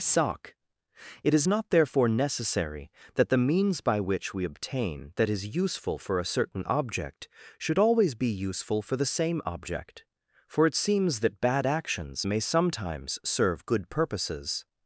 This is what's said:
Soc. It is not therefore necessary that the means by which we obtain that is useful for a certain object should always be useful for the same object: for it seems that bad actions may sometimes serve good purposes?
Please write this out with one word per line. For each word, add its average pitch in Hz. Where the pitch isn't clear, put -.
Soc. -
It 147
is 151
not 208
therefore 139
necessary 107
that -
the 131
means 170
by 107
which 95
we 92
obtain 80
that 110
is 104
useful 160
for 92
a 87
certain -
object 113
should 160
always 208
be 120
useful 98
for -
the 135
same 165
object: 85
for 156
it 156
seems 190
that 104
bad 131
actions 98
may 104
sometimes 98
serve 90
good 110
purposes? 90